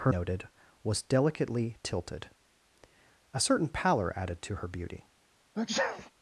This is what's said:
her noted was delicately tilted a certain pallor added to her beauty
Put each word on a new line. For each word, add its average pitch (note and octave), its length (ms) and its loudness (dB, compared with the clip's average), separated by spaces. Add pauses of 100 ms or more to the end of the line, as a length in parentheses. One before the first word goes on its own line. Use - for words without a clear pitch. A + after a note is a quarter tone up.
her C3 120 4
noted F#2 420 0 (340)
was G#2+ 180 0
delicately B2+ 800 2
tilted - 480 -6 (1040)
a C3 60 0
certain G#3 280 4
pallor G#2+ 480 2
added F2+ 260 -4
to G#2 140 -4
her - 120 -6
beauty F2 400 -8 (1160)